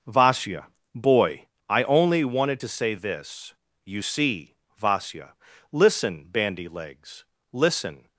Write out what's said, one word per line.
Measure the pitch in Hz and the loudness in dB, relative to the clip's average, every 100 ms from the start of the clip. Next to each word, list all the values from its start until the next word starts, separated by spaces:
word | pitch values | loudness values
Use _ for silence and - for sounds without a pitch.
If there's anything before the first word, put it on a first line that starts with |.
| - | 2
Vasya, | 127 127 127 107 82 - _ _ | 6 6 4 -6 -10 -12 _ _
boy, | 123 127 127 87 71 _ _ - | 0 4 6 4 -2 _ _ -2
I | 107 | 0
only | 127 147 175 170 | 4 4 4 2
wanted | 135 127 139 135 | 0 -2 -2 -4
to | 120 | -8
say | - 117 | -4 -4
this. | 101 101 78 - - - _ _ _ - | -4 -6 -6 -10 -18 -18 _ _ _ -10
You | 101 | -8
see, | - - 143 95 67 _ _ _ | -6 -2 -2 -4 -12 _ _ _
Vasya | 107 98 - 82 67 _ _ - _ | -2 -2 -4 -16 -18 _ _ -20 _
listen, | 147 208 - 113 80 76 | 4 4 4 -6 -6 -8
bandy | 110 104 90 85 | -4 -4 -4 -12
legs, | 85 78 67 - - _ _ _ | -12 -14 -16 -20 -20 _ _ _
listen | 123 165 - 98 69 _ | -2 -2 -2 -8 -14 _